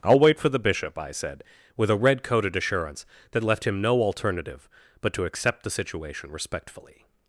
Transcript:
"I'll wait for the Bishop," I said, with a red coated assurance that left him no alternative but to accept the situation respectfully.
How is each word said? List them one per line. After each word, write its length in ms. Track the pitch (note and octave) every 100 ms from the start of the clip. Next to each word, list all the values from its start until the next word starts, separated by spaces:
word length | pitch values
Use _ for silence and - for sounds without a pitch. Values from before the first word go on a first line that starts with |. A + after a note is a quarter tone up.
"I'll 160 | F#2+ C#3
wait 200 | D#3 D#3
for 100 | D#3
the 100 | C3
Bishop," 380 | G#2+ F#2 D#2+ D#2
I 140 | C#2+
said, 320 | D2 D2+ C#2 - - _ -
with 120 | G#2+
a 60 |
red 280 | G#2 B2+ C3+
coated 320 | - A#2 G2
assurance 500 | F2+ - F#2+ D#2 - - - _
that 120 | A#2+
left 220 | A2 G#2+
him 160 | A#2+ G2
no 200 | G#2+ B2
alternative 680 | G#2 - G#2+ F2+ D#2 C#2 - - - _
but 120 | G#2+
to 120 | -
accept 380 | F2 - A#2+ -
the 60 | G#2+
situation 600 | - F#2+ E2+ D#2 D2 C#2+
respectfully. 760 | D#2 - E2+ - - - - _ _